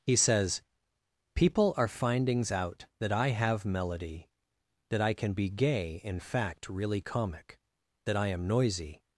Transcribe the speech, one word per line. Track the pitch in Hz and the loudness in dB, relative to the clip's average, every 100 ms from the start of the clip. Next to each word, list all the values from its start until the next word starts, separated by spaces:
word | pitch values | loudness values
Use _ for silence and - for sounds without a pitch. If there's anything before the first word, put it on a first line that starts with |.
He | - | 2
says: | 123 - 110 95 - _ _ _ _ _ _ _ | 4 4 4 2 -2 _ _ _ _ _ _ _
"People | - 170 - 208 - | 4 4 6 2 4
are | 117 | 0
findings | - 123 123 131 123 110 | 0 0 2 2 2 0
out | 95 90 - - _ | -2 -2 -6 -20 _
that | 107 | -2
I | 104 135 | 0 0
have | 110 113 113 | 0 0 0
melody; | 101 92 90 85 85 80 - _ _ _ _ _ _ | 0 -2 -2 -4 -8 -12 -16 _ _ _ _ _ _
that | 110 | 0
I | 107 | 0
can | 110 107 | 0 -2
be | 95 98 | 0 -2
gay | 101 139 127 82 82 | 0 0 0 -4 -8
in | 107 90 | -6 -6
fact, | - 127 101 - - | -4 -2 -2 -6 -10
really | 95 104 101 | -4 -2 -2
comic; | - 123 107 80 - - _ _ _ _ | -2 -4 -4 -6 -16 -20 _ _ _ _
that | - 101 | -4 -2
I | 101 | 0
am | 90 90 | -2 0
noisy." | 117 123 95 76 73 _ | 2 2 -2 -8 -14 _